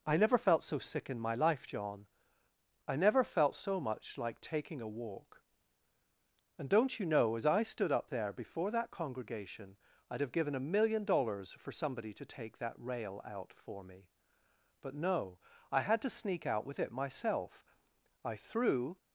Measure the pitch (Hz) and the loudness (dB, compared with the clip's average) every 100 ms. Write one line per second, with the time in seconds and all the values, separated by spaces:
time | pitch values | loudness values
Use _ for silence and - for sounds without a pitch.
0 | - 160 220 240 - 160 - 147 - 151 | 2 4 6 6 6 4 4 -4 -2 -6
1 | - 123 113 113 156 143 - 123 104 101 | -4 -4 -2 2 2 2 -4 -4 -4 -6
2 | 104 _ _ _ _ _ _ _ - 139 | -14 _ _ _ _ _ _ _ -4 4
3 | 196 254 214 - 147 - - 190 123 107 | 4 4 2 4 2 2 -4 -2 -2 -4
4 | - - 117 - - 156 - 151 110 107 | -6 -4 -4 -6 -4 -4 -4 -8 -6 -6
5 | 117 98 _ - _ _ _ _ _ _ | -8 -8 _ -20 _ _ _ _ _ _
6 | _ _ _ _ _ - 135 202 262 - | _ _ _ _ _ -10 4 4 4 -2
7 | 175 151 117 113 147 180 226 - 180 131 | 2 4 4 4 4 4 2 0 2 2
8 | - 127 104 101 - 160 190 233 233 - | 2 -2 -2 -4 -6 -2 0 0 -4 -4
9 | 151 127 117 110 95 - 98 95 _ _ | -4 -4 -6 -6 -6 -12 -14 -16 _ _
10 | _ 123 139 165 147 135 139 196 220 220 | _ -4 0 2 0 0 0 2 4 2
11 | 208 165 117 101 95 - - - 151 131 | 2 2 4 -2 -8 -12 -8 -2 -2 -2
12 | 110 101 139 - 113 - 117 - 120 123 | -8 -10 -12 -8 -10 -4 -6 -6 -6 -4
13 | 104 98 - 101 92 - - 98 92 92 | -4 -6 -8 -8 -10 -14 -12 -10 -10 -16
14 | 95 _ _ _ _ _ _ _ 139 147 | -20 _ _ _ _ _ _ _ -10 -4
15 | 175 175 95 90 _ - _ 139 139 220 | 0 0 -2 -12 _ -20 _ -2 2 0
16 | 262 - 202 180 143 107 135 143 160 123 | 0 -2 -2 -4 -2 -2 -2 -4 -4 -2
17 | 135 - 233 139 90 - _ _ _ _ | -4 -2 -2 -2 -4 -14 _ _ _ _
18 | _ _ 123 107 - 226 247 131 127 190 | _ _ -8 -8 -6 0 2 2 0 -6
19 | _ | _